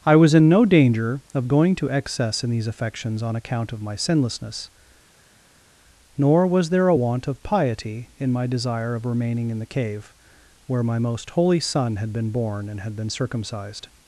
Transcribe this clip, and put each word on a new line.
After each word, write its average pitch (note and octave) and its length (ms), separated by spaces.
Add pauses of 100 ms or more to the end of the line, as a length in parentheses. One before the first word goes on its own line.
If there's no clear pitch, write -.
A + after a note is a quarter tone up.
I D#3 120
was D#3 180
in D#3 160
no G3+ 160
danger B2+ 560 (140)
of B2+ 120
going D#3 280
to C#3+ 140
excess B2+ 540
in B2 60
these A#2 160
affections A2 560
on A2+ 140
account A#2 360
of G#2+ 120
my G#2 120
sinlessness; A#2 760 (1400)
nor D3+ 300
was F3+ 240
there F#3 180
a F3 60
want A#2+ 340
of C3+ 160
piety A#2+ 760
in C3 160
my B2 120
desire A#2+ 480
of A#2 120
remaining A#2 420
in A2+ 120
the A2+ 60
cave, G#2 460 (540)
where B2 180
my A#2 140
most A#2 320
holy F3 300
Son A#2+ 360
had G#2+ 160
been A2+ 160
born G#2+ 400
and G#2 140
had G#2 140
been A2 120
circumcised. G#2+ 800 (200)